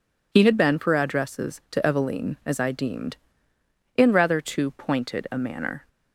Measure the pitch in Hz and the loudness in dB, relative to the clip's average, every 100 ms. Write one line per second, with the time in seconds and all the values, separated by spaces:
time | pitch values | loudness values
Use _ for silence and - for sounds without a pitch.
0 | _ _ _ 202 214 226 151 156 - 156 | _ _ _ 6 6 4 2 2 0 0
1 | 139 139 135 - 127 - _ - 151 143 | 0 -2 -4 -6 -10 -10 _ -2 0 0
2 | 135 131 - 147 - 143 127 131 131 58 | -2 -4 -6 -8 -8 -4 -4 -4 -8 -6
3 | 62 - _ _ _ _ _ _ _ - | -10 -12 _ _ _ _ _ _ _ 2
4 | 254 196 170 160 - - 139 - - 135 | 4 6 4 0 -2 -2 -2 -4 -2 -2
5 | 123 101 - 131 123 - 73 - _ _ | -2 -6 -6 -6 -6 -6 -8 -8 _ _
6 | _ | _